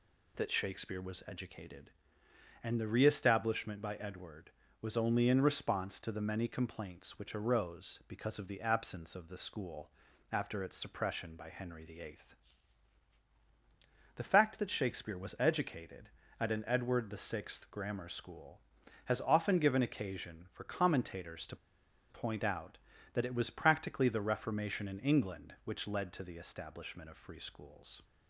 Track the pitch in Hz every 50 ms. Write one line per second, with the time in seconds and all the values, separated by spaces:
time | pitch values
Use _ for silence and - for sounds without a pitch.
0 | _ _ _ _ _ _ _ - 110 - - - - 98 92 - - - 95 92
1 | 92 92 92 - - - 101 - 95 - - - 85 78 73 69 69 - _ _
2 | _ _ _ _ _ _ - - - - - - - 117 117 117 110 107 110 120
3 | 135 147 143 - - 127 113 113 107 113 107 - - 110 104 104 104 104 104 -
4 | 104 104 92 92 95 82 76 78 73 - _ _ _ _ _ _ - 110 - 117
5 | 113 117 117 120 120 123 127 135 135 147 143 - - - 107 95 92 98 - -
6 | - 113 104 104 104 107 107 110 117 113 - - 127 113 - - 104 92 90 87
7 | - - - - 101 - - 107 104 117 123 113 95 85 85 82 85 - - -
8 | - _ - - - 110 - - 101 90 101 85 92 113 113 113 - - - 85
9 | 82 - - 92 82 80 92 90 - - - 110 98 87 78 76 76 - _ _
10 | - - - _ _ _ 113 104 104 - - 101 95 90 - - - - - -
11 | 113 98 - - - 82 82 82 82 80 - - 95 87 85 80 80 80 80 82
12 | 85 78 78 - - - - _ _ - - _ _ _ _ _ _ _ _ _
13 | _ _ _ _ _ _ _ _ _ _ _ _ _ _ _ _ - _ _ _
14 | - - _ - 120 - - 202 214 208 - - 208 185 - - 135 123 - -
15 | - - 98 90 92 92 - - 123 156 156 - 135 - - 85 82 82 - 101
16 | 104 - - - _ - - - 117 104 110 110 107 110 123 127 123 120 127 123
17 | 113 101 110 113 - - - 107 - - - - - - - 107 98 101 104 95
18 | 85 87 - - - 92 85 82 73 69 - - _ _ _ _ _ - - -
19 | _ - 127 120 - 131 139 165 - - 190 175 151 143 127 131 123 113 - -
20 | 107 98 95 92 - 90 82 82 87 - _ - 120 - - - 180 180 160 127
21 | 117 - - 95 87 85 82 - - - - - _ _ _ _ _ _ _ _
22 | _ _ - - - 113 110 104 113 104 95 82 80 82 - - _ - - -
23 | - - _ 123 117 127 127 120 117 - - - - 160 156 - - 156 - -
24 | 131 123 104 110 101 107 107 - - - 107 107 104 104 - - 104 98 98 98
25 | 104 139 151 147 101 95 87 82 - - - - _ 113 107 - - 104 101 101
26 | 101 92 - - 95 90 85 85 85 - - - 82 78 80 85 80 - - 90
27 | 78 80 76 - - - 85 80 - - - - 76 71 - - - - - -
28 | - _ _ _ _